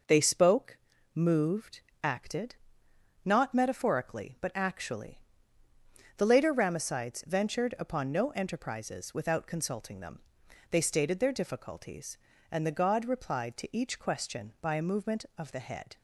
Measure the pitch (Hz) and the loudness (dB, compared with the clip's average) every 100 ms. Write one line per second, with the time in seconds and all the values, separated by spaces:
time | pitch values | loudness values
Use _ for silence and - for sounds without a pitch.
0 | - 156 - - 175 226 - - _ _ | 6 6 6 6 8 8 2 -20 _ _
1 | _ 151 170 160 151 208 - - _ _ | _ 0 4 4 2 -2 -6 -20 _ _
2 | 151 123 - 156 240 - - _ _ - | -4 -4 -6 -8 -8 -14 -20 _ _ -20
3 | _ _ 185 214 262 247 254 - 233 131 | _ _ 2 4 4 2 2 2 2 2
4 | - 113 98 - 180 - 190 - - 110 | -2 -10 -12 -8 -6 -2 -4 -4 -8 -8
5 | - - - _ _ _ - - - - | -8 -16 -20 _ _ _ -20 -20 -20 -20
6 | - - 208 247 311 254 190 165 - 135 | -20 0 6 8 6 2 0 0 -4 -4
7 | 120 - - 185 208 - 240 - 165 156 | -6 -10 -4 -2 0 -2 -2 -4 -4 -4
8 | 135 156 269 196 190 160 - 113 - 98 | -2 0 -2 -2 -6 -6 -8 -8 -10 -12
9 | - - 160 160 - 165 - 117 - 98 | -8 -6 -2 -2 -2 -6 -6 -6 -10 -12
10 | 85 - _ _ - - _ 170 - 160 | -12 -14 _ _ -20 -20 _ 0 2 0
11 | 147 185 254 254 180 123 - 82 - 76 | 0 2 0 0 -4 -6 -10 -14 -12 -14
12 | - - _ _ _ 160 160 151 185 220 | -14 -16 _ _ _ -2 -2 0 2 2
13 | 233 254 - 139 120 - - 220 254 - | 0 -6 -2 -4 -4 -8 -6 -4 -4 -4
14 | - 147 - 120 107 _ 165 156 170 208 | -4 -4 -6 -10 -12 _ -2 -2 0 -2
15 | 208 220 - - 156 131 - 92 - - | -2 -4 -6 -12 -10 -10 -8 -10 -12 -20